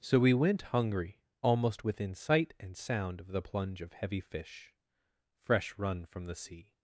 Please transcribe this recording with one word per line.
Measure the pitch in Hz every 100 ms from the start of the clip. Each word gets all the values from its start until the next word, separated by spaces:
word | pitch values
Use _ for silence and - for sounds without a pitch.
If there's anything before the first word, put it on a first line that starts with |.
So | - 131
we | 127
went | 127 160 202
hungry, | - 123 117 98 87 - _ _
almost | 120 120 117 -
within | 110 - 101
sight | 92 - 156 165 -
and | 95
sound | 92 - 113 92 90
of | 92
the | 95
plunge | - 101 95 92
of | 85
heavy | - 98 98
fish, | - 80 - - - _ _ _ _ _ _ _
fresh | - 110 - -
run | 101 92 85
from | 90
the | 87
sea. | 85 - 85 - _